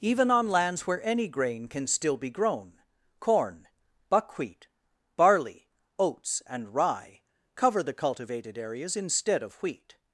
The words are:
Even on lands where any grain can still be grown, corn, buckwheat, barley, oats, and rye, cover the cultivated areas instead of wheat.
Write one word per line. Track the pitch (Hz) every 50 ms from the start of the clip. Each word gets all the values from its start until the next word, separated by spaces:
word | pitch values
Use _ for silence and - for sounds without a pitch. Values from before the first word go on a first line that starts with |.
| 208
Even | 220 247 240 262 247
on | 247 240 233 214
lands | 190 175 175 175 175 - -
where | - 180 175 -
any | 220 233 233 226
grain | 180 - 135 131 123 117 113 117
can | 117 - 143 139
still | 127 - - - 151 139
be | 117 135 131
grown, | 117 185 214 220 165 110 98 90 _ _ _ _ _ _ _ _ _ _
corn, | - 226 226 190 127 98 87 80 - _ _ _ _ _ _ _ _ _
buckwheat, | 190 214 214 - - - 143 101 - _ - _ _ _ _ _ _ _ _ _ _
barley, | - 165 190 208 175 131 107 87 - _ _ _ _ _ _ _ -
oats, | 196 165 123 - _ - - - -
and | - 127 123 113 101 104
rye, | 135 165 175 127 95 90 - 98 _ _ _ _ _ _ _ _
cover | - 254 254 208 202 156
the | 143
cultivated | 127 - 156 143 123 - 120 110 123 120 110 110 101
areas | 117 113 110 113 123 156 185 -
instead | 208 190 170 - - - 220 196 147 113
of | 104 - -
wheat. | - 180 131 - _ _ - _ _ _